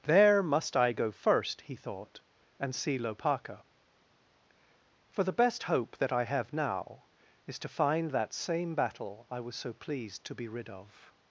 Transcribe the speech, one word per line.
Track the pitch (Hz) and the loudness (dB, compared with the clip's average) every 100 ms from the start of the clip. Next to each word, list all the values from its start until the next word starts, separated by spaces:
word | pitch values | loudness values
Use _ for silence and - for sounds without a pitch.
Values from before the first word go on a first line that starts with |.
"There | - 175 208 202 | 6 8 8 6
must | 180 147 - | 4 0 2
I | 139 123 | 2 2
go | 120 113 | 2 -2
first," | - - 147 - - | 0 4 4 2 -8
he | - | -10
thought, | 131 - 95 104 - _ _ _ _ | -10 -8 -10 -12 -16 _ _ _ _
"and | 135 | -6
see | 127 - 131 | -4 -2 -2
Lopaka. | 117 107 156 135 - 101 - _ _ _ _ _ _ _ _ _ _ _ _ _ _ | -2 -2 -2 -2 -4 -16 -20 _ _ _ _ _ _ _ _ _ _ _ _ _ _
For | - | -2
the | 185 | 0
best | 170 240 - | 4 2 2
hope | - 156 110 - | 0 0 0 -2
that | 135 | 0
I | 123 | 0
have | 117 135 113 | 0 -2 -2
now | 151 139 95 - - _ _ _ _ | -2 -2 -2 -6 -14 _ _ _ _
is | - - | -14 -10
to | 139 | -8
find | - 147 160 160 | 0 2 2 0
that | 131 107 | 0 -2
same | - - 170 170 | -4 -2 -2 0
battle | 151 120 - 107 104 - | 0 0 -2 -10 -10 -10
I | 123 | -8
was | 120 | -8
so | - 123 | -8 -8
pleased | 113 - 143 110 - | -10 -8 -6 -6 -12
to | - | -12
be | 120 117 | -10 -8
rid | 117 117 | -8 -10
of." | 95 104 - - _ _ | -14 -16 -20 -20 _ _